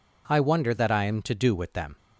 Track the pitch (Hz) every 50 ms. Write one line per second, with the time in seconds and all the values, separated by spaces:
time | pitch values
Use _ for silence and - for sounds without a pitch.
0 | _ _ _ _ _ - 151 151 135 143 160 165 147 117 117 110 117 107 110 104
1 | 101 101 110 110 - - 123 98 123 127 104 85 87 - _ 90 80 71 71 _
2 | _ _ _